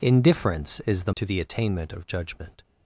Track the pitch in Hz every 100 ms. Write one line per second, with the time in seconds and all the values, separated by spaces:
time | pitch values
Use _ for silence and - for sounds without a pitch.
0 | 127 127 135 170 101 82 76 - - 95
1 | 90 95 98 92 80 - 110 90 80 95
2 | - 90 85 - 87 - _ _